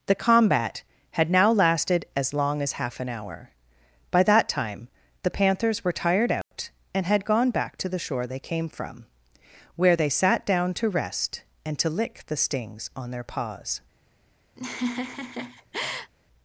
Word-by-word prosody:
The 195 - +5
combat 220 - +4 0.3
had 160 0 +2
now 185 +4 +6
lasted 170 -4 +3
as 140 0 0
long 145 0 0
as 140 - 0
half 120 0 -5
an 130 0 -4
hour. 110 -4 -9 0.6
By 180 - +5
that 210 +3 +5
time 115 +3 -3 0.3
the 180 - 0
panthers 200 +3 +1
were 180 -2 +1
tired 185 +9 +2
out - - -4 0.2
and 195 -1 0
had 205 +1 +2
gone 235 +4 +3
back - - -3
to 185 - -3
the 185 0 -3
shore 130 -6 -3
they 130 +2 -7
came 165 +3 -3
from, - - -10 0.7
where 180 0 +6
they 155 -3 +1
sat 185 +6 +3
down 180 -2 +1
to 225 +5 0
rest 180 -4 -2 0.2
and 155 -1 -5
to 165 - +2
lick 220 +9 -4
the 155 - -4
stings 115 -6 -2
on 125 -2 -8
their 120 -1 -6
paws. - - -5
170 Hz, 155 wpm, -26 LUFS, 135-195 Hz, 0.7 s, now